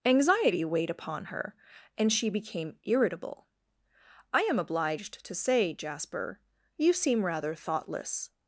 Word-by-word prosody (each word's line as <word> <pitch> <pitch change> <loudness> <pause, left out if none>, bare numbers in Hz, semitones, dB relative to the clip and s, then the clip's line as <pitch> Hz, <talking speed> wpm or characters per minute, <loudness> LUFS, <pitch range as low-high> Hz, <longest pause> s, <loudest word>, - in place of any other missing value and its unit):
Anxiety 275 - +5
weighed 165 +1 0
upon 170 - -6
her, - - -7 0.4
and 220 0 +3
she 220 +1 +3
became 195 -7 -6
irritable. 235 +5 0 0.9
'I - - +6
am 415 - +2
obliged 165 +1 -3
to 185 - -8
say, 220 -4 +3
Jasper, 155 - -6 0.4
you 335 +2 +5
seem 265 - +3
rather 160 -2 -2
thoughtless. 160 0 -3
205 Hz, 125 wpm, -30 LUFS, 160-255 Hz, 0.9 s, I